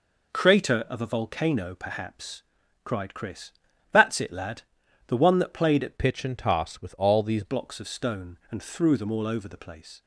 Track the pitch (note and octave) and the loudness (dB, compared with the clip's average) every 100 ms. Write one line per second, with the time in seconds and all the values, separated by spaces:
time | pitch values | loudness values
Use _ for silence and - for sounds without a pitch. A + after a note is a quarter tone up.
0 | _ _ _ - F3+ G3+ - A#2 - B2 | _ _ _ 4 6 6 4 -2 -2 -6
1 | A2+ A#2 A2 - E3 C3 F2+ F#2 - - | -4 -4 -4 -2 0 0 -4 -10 -10 -10
2 | F#2 _ - - _ _ _ _ - A2 | -12 _ -14 -14 _ _ _ _ -6 -6
3 | G2 - G2+ - - _ _ _ _ G3+ | -6 -10 -10 -10 -18 _ _ _ _ 4
4 | G#3+ - C3 F2+ F#2+ A#2 _ _ _ _ | 4 0 -6 -6 -8 -8 _ _ _ _
5 | _ A#2+ E3+ F#3 - - D#3+ D3 C#3 - | _ 4 6 4 0 0 2 2 0 -2
6 | C3 - C3 B2 A2 E2+ E2 - F2+ - | -2 -2 -8 -4 0 0 -2 -10 -16 0
7 | G2 G#2+ G#2+ A2 F#2+ B2+ - - G#2+ - | 2 4 2 -2 -2 -4 -4 -12 -12 -4
8 | B2+ G2+ F2+ F2 _ G#2 - - E3 C3 | -4 -4 -8 -16 _ -10 -10 2 4 4
9 | G#2 A2 G#2+ A2+ G2+ - - E2 - - | 2 -2 -2 -4 -6 -14 -16 -16 -18 -20